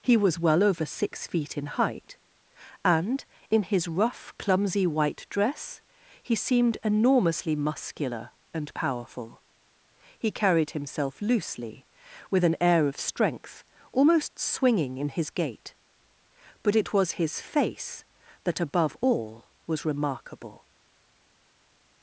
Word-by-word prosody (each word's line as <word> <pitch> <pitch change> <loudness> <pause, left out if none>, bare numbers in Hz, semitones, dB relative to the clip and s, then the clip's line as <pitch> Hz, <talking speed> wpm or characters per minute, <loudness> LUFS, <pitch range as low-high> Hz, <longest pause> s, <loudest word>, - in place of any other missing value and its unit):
He 245 -2 +6
was 195 -6 +2
well 165 +2 +4
over 185 -6 +3
six - - -4
feet 155 -3 -3
in 145 - -3
height, - - -2 0.7
and, 180 +11 +2 0.3
in 220 -1 +5
his 185 -3 0
rough, 210 +9 -1
clumsy 195 -1 +2
white 150 -2 -1
dress, 210 +9 -2 0.4
he 230 -2 0
seemed 240 -2 +3
enormously 210 - +3
muscular 145 -5 -4 0.2
and 155 -2 -5
powerful. 120 -2 -5 0.7
He 220 - -1
carried 170 -8 +2
himself 145 -1 -4
loosely, 225 +1 -2 0.5
with 185 -2 +4
an 165 -1 +4
air 170 -4 +5
of 140 - -3
strength, - - -2 0.3
almost 300 +4 +4
swinging 180 - +2
in 145 +2 -2
his 155 +1 -3
gait. - - -5 0.9
But 210 0 +3
it 215 - +1
was 195 -4 +3
his 165 -2 -2
face 295 - -2 0.4
that - - -1
above 160 -2 0
all 115 - -1 0.2
was 160 -1 -3
remarkable. 145 -2 -5
175 Hz, 125 wpm, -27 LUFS, 150-215 Hz, 0.9 s, He